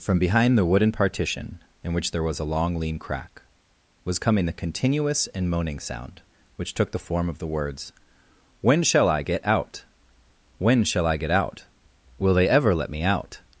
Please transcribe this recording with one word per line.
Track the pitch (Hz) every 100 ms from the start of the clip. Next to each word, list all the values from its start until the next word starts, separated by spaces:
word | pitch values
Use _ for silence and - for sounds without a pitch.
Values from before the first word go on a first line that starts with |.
From | - 90
behind | 87 113 123 120
the |
wooden | 87 95 107
partition, | 110 - - 80 - - - - _
in | 87
which | 85 -
there | 85
was | 80 78
a |
long | 78 78 85
lean | 85 80 78
crack, | - 69 - - _ _ _ _ _ _
was | - 87
coming | - 107 85
the |
continuous | - 85 - 131 147 147 143 -
and | 95 90
moaning | 85 - 73
sound | - 58 62 - _ _ _
which | - 90
took | - 104
the | 90
form | - 85 85
of | 78
the |
words: | 82 78 73 69 - _ _ _ _ _ _ _
"When | 110 156
shall | 165 151 101
I | 76
get | 71 87
out? | 104 104 - - - _ _ _ _ _ _ _
When | 98 127
shall | 101 95
I | 82 78
get | 76
out? | 92 80 - - _ _ _ _ -
Will | 95
they | 90 92
ever | 131 127
let | 82 -
me | 76
out?" | 90 98 - - _ _